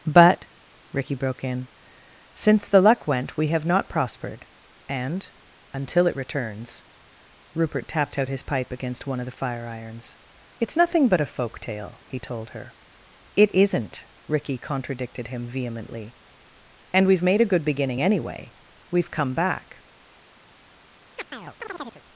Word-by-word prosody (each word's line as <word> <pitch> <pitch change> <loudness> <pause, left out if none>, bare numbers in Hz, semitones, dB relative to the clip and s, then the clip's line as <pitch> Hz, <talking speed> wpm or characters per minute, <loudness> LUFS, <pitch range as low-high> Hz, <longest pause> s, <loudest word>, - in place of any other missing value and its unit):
"But," 170 +3 +8 0.4
Ricky 140 +1 -3
broke 130 -1 -4
in, 125 -1 -4 0.7
"since 215 -1 +6
the 195 -1 +8
Luck 220 +1 +6
went 130 -3 -2
we 155 0 +1
have 160 0 0
not 185 +3 +2
prospered. 145 -8 -4 0.4
And 140 +8 -4 0.5
until 155 +7 +3
it 170 - -1
returns" 120 -4 -5 0.7
Rupert 165 -1 -1
tapped 150 -3 -2
out 135 -1 -1
his 135 -1 -2
pipe 130 -4 -3
against 125 0 -5
one 130 -2 -3
of 125 - -5
the 125 - -8
fire 120 -2 -5
irons. 115 0 -7 0.4
"It's 230 - +1
nothing 335 -6 +5
but 185 -6 +4
a - - +1
folk 125 -4 -6
tale," 105 -3 -9
he 130 - -7
told 115 -2 -9
her. - - -13 0.6
"It 210 0 +7
isn't!" 185 - +3 0.2
Ricky 150 -3 -1
contradicted 125 -2 -6
him 120 -1 -7
vehemently. 115 -3 -8 0.8
"And 190 +1 +6
we've 190 -2 +5
made 190 +5 +4
a 230 -3 +3
good 170 -5 +2
beginning 140 -3 -1
anyway. 195 +7 -1 0.4
We've 175 -1 +1
come 140 -4 -2
back." 175 +5 -2
135 Hz, 140 wpm, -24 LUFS, 125-175 Hz, 0.8 s, But